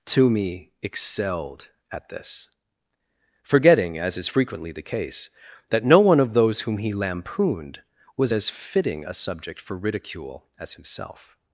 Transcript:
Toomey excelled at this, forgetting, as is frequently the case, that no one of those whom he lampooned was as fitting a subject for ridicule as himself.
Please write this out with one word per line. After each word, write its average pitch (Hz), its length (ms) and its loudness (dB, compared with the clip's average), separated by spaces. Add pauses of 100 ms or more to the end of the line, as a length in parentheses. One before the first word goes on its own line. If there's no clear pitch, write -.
Toomey 104 640 2 (100)
excelled 87 880 -4 (220)
at - 180 -12
this, - 400 -12 (960)
forgetting, 107 540 6
as 87 200 -2
is 87 100 -6
frequently 85 440 -2
the - 100 -10
case, - 480 -8 (400)
that 113 140 0
no 151 160 8
one 185 200 6
of 117 140 2
those 113 280 4
whom 107 160 -2
he 104 160 -2
lampooned 92 880 -4 (380)
was 123 160 0
as 110 180 0
fitting 90 560 -4
a 90 100 -10
subject 82 460 -8
for - 180 -10
ridicule 90 680 -8 (140)
as - 160 -10
himself. - 640 -12 (160)